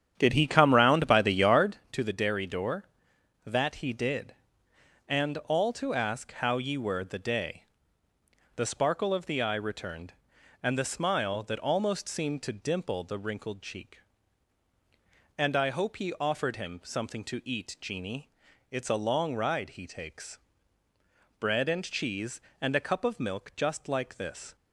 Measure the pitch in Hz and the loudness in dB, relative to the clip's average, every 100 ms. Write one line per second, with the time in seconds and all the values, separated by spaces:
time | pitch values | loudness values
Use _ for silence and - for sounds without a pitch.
0 | _ _ 131 143 151 - 147 123 120 156 | _ _ 4 6 6 8 10 10 8 6
1 | 151 110 104 95 98 127 202 - _ - | 8 8 8 6 8 8 6 -2 _ -4
2 | 110 98 104 104 95 92 101 180 - _ | -4 0 0 0 -4 -4 -4 -6 -10 _
3 | _ _ _ _ - 120 147 - 135 117 | _ _ _ _ -4 -2 -2 -4 -6 -2
4 | 120 143 - - _ _ _ _ _ _ | -2 -2 -8 -20 _ _ _ _ _ _
5 | - 143 147 143 - 156 214 240 277 131 | -4 -2 0 -4 0 2 2 -2 -2 0
6 | 110 113 - - 123 127 127 143 107 92 | 0 -2 -8 -2 0 0 -2 -2 -2 -2
7 | 95 98 117 117 90 - _ _ _ _ | -4 -6 -2 -2 -4 -10 _ _ _ _
8 | _ _ _ _ _ - 117 - 143 165 | _ _ _ _ _ -6 -6 0 0 2
9 | 202 190 170 143 113 107 107 - 98 82 | 0 -2 -2 -2 0 0 -4 -6 -10 -10
10 | 90 - _ _ - _ 123 131 131 - | -12 -18 _ _ -20 _ -2 -2 -4 -2
11 | 175 185 101 104 107 110 131 175 208 190 | 0 0 0 -4 -4 -4 0 0 0 -4
12 | - - 151 143 - 104 139 180 - 92 | -6 -4 -4 -4 -6 -6 -4 -4 -2 -6
13 | 87 104 104 104 110 98 - 95 - - | -4 -6 -6 -6 -8 -10 -12 -14 -16 -20
14 | _ _ _ _ _ _ _ _ _ _ | _ _ _ _ _ _ _ _ _ _
15 | _ _ _ - 143 139 135 131 208 - | _ _ _ -2 0 2 0 0 -4 -2
16 | 190 165 147 151 135 117 90 87 - 127 | -6 -2 -2 0 -2 -4 -8 -10 -6 -4
17 | 110 113 - 123 - 117 - - - 92 | -4 -8 -8 -8 -6 -8 -8 -12 -8 -6
18 | 92 127 - _ _ _ _ 123 - 110 | -6 -8 -12 _ _ _ _ -10 -2 0
19 | 107 139 165 117 120 160 87 - 90 - | 2 0 0 -2 -2 -2 -6 -12 -14 -12
20 | 80 - - - _ _ _ _ _ _ | -12 -14 -18 -18 _ _ _ _ _ _
21 | _ _ _ _ 107 110 139 175 185 - | _ _ _ _ 0 2 2 -2 -4 -4
22 | 135 98 113 - - _ 135 139 - 185 | -4 -4 -6 -10 -18 _ -2 -2 0 0
23 | 240 226 107 95 - - 147 156 - 135 | 0 -2 -4 -4 -8 -2 -2 -2 -2 -2
24 | 127 - 87 - - - _ | -2 -8 -8 -8 -18 -20 _